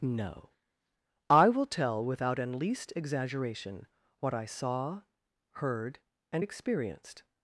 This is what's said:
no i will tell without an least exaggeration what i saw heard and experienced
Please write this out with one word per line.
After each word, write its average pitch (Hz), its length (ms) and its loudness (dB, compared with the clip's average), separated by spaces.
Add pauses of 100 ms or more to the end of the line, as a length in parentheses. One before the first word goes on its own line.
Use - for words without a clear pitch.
no 117 480 -4 (800)
i 156 180 12
will 262 200 2
tell 117 360 0
without 127 360 0
an 123 180 -4
least 196 380 -4
exaggeration 131 920 -4 (320)
what 135 140 -2
i 113 120 -4
saw 131 580 -4 (480)
heard 123 480 -6 (320)
and 165 120 -2
experienced 190 840 -6 (200)